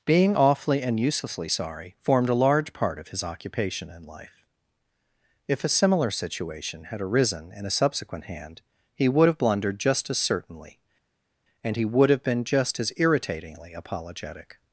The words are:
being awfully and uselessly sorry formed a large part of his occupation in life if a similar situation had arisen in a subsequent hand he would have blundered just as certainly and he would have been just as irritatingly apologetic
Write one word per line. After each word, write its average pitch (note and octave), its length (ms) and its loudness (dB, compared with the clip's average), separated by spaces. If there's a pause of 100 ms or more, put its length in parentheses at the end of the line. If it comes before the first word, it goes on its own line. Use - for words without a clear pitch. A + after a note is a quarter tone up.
being F#3 300 6
awfully C#3 480 4
and A#2+ 160 0
uselessly A2+ 520 -2
sorry D#2+ 500 -6
formed B2 320 2
a B2 140 4
large D3 280 2
part E2 280 -2
of - 80 -14
his F#2+ 160 -6
occupation F#2 640 -6
in E2 160 -16
life D#2+ 400 -20 (1000)
if C#3 160 -2
a E3 40 -2
similar E3+ 440 2
situation E2 720 -8
had G#2 180 -8
arisen F#2+ 500 0
in G2+ 140 -10
a G2 40 -4
subsequent - 560 -2
hand D#2 360 -12 (320)
he C3+ 140 2
would D3+ 200 6
have E3 120 2
blundered G2+ 400 2
just - 320 0
as B2+ 80 -2
certainly E2 640 -6 (840)
and A2+ 100 -2
he A2+ 80 0
would B2+ 260 4
have C#3 140 2
been A#2+ 220 0
just C3+ 340 -2
as A2+ 160 -4
irritatingly E2+ 760 -2
apologetic E2 840 -10 (140)